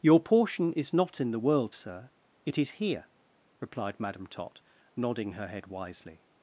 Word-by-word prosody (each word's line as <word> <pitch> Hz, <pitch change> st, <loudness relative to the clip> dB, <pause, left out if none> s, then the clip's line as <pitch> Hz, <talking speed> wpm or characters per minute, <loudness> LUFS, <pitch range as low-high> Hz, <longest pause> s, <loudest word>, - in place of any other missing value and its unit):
Your 160 Hz, +1 st, +10 dB
portion 195 Hz, -3 st, +4 dB
is 150 Hz, -1 st, -3 dB
not 180 Hz, -2 st, +3 dB
in 125 Hz, -, +1 dB
the 115 Hz, 0 st, -2 dB
world, 135 Hz, -2 st, +3 dB
sir, 90 Hz, +9 st, -12 dB, 0.3 s
it 150 Hz, -1 st, -3 dB
is 145 Hz, -3 st, +2 dB
here," 210 Hz, -2 st, -3 dB, 0.5 s
replied 100 Hz, 0 st, -6 dB
Madam 95 Hz, -1 st, -6 dB
Tot, -, -, -11 dB, 0.3 s
nodding 120 Hz, -4 st, -2 dB
her 100 Hz, +1 st, -8 dB
head 100 Hz, +1 st, -10 dB
wisely. 90 Hz, -4 st, -11 dB
120 Hz, 170 wpm, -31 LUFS, 100-160 Hz, 0.5 s, Your